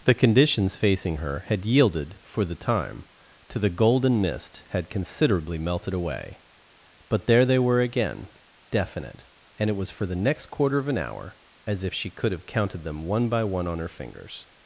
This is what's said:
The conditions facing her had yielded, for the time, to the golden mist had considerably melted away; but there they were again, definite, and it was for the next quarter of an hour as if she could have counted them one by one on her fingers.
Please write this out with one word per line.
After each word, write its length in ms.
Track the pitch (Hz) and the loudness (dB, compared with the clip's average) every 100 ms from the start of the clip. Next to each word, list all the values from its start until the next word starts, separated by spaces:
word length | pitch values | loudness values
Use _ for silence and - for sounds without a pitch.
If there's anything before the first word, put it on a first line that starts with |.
The 120 | - | 4
conditions 600 | 123 120 110 151 - 95 | 4 6 6 4 2 0
facing 420 | - 104 95 92 78 | 2 2 2 0 -4
her 240 | 76 71 | -4 -4
had 220 | - 101 | -2 -4
yielded, 520 | 104 131 117 80 73 90 | 2 4 4 2 -6 -12
for 200 | - - | -8 -4
the 120 | 90 | -2
time, 500 | 85 - 110 57 55 - - - - - | -2 -2 -2 -2 -10 -16 -20 -20 -20 -8
to 100 | 113 | -2
the 100 | 98 | -2
golden 500 | 87 113 127 131 117 | 4 4 4 4 4
mist 440 | 92 62 - - - | 2 -2 -10 -14 -6
had 200 | 95 85 | -6 -4
considerably 720 | 101 90 - 151 92 78 82 | -4 -4 0 2 2 -2 -4
melted 340 | 82 87 - | -4 -4 -4
away; 460 | 92 87 55 50 - - - - - - - - | -4 -4 -6 -10 -16 -20 -20 -20 -20 -20 -20 -2
but 200 | 107 - | -2 4
there 180 | 117 | 6
they 140 | 127 131 | 6 4
were 220 | 123 123 | 4 2
again, 460 | 123 123 95 52 - - - - - | 2 0 -2 -4 -12 -18 -20 -20 -4
definite, 540 | 113 87 - 67 - - - - - | -2 -2 -6 -10 -16 -20 -20 -20 -2
and 100 | 107 | -2
it 60 | |
was 160 | 98 95 | 0 -4
for 160 | - 95 | -4 -4
the 80 | |
next 320 | 90 110 151 - | 0 0 -2 -6
quarter 320 | - 139 139 | 0 0 0
of 80 | 135 | 0
an 100 | 117 | -2
hour 400 | 64 52 65 - - - - | -4 -8 -12 -16 -20 -12 -6
as 160 | 98 | -4
if 100 | 92 | -4
she 160 | - 92 | -4 -8
could 220 | - 113 | -4 -2
have 160 | 87 - | -2 -4
counted 360 | 113 101 87 | -2 -2 -4
them 200 | 80 76 | -8 -6
one 260 | 80 107 120 | -2 -2 0
by 140 | 113 | 0
one 240 | 107 92 87 | -2 -2 -2
on 100 | 85 | -4
her 100 | 82 | -6
fingers. 600 | - 62 - 50 - - - | -8 -12 -12 -16 -16 -18 -20